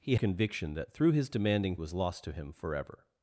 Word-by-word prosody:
He 130 - +2
conviction 100 -6 +1
that, 80 - -7
through 165 +2 +6
his 145 -4 +3
demanding 105 -6 +2
was 80 0 -8
lost 90 -1 -2
to - - -7
him 75 -2 -10
forever. 75 -4 -6
95 Hz, 205 wpm, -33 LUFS, 80-110 Hz, -, through